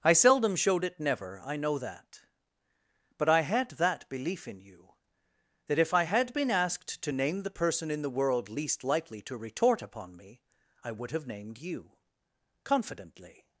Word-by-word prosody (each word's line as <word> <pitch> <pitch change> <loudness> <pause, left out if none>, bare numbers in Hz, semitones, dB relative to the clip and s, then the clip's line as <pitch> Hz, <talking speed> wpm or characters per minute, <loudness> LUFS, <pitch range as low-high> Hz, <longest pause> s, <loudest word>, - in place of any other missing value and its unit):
'I 165 +2 +8
seldom 225 +2 +8
showed 180 +1 +3
it 180 0 -4
never 120 -10 -3
I 145 +2 -6
know 150 0 -1
that. 130 -2 -11 1.0
But 150 - +2
I 165 +1 +7
had 240 - 0
that 175 +1 0
belief 135 +8 -6
in 95 - -11
you, 95 -2 -25 0.7
that 145 - 0
if 165 +1 +3
I 180 -1 +6
had 240 +9 +1
been 285 -3 0
asked 180 -3 -1
to 150 - -2
name 145 +8 -1
the 195 - -5
person 165 -3 -1
in 150 0 -3
the 145 - -3
world 130 -4 0
least 145 +3 -3
likely 140 -6 -2
to 130 - -8
retort 165 - +1
upon 90 -6 -13
me, 100 +7 -21 0.4
I 120 - -6
would 120 +4 -9
have 160 -4 -4
named 110 0 -11
you, 175 +3 -9 0.7
confidently. 210 - -4
150 Hz, 175 wpm, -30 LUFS, 120-180 Hz, 1.0 s, I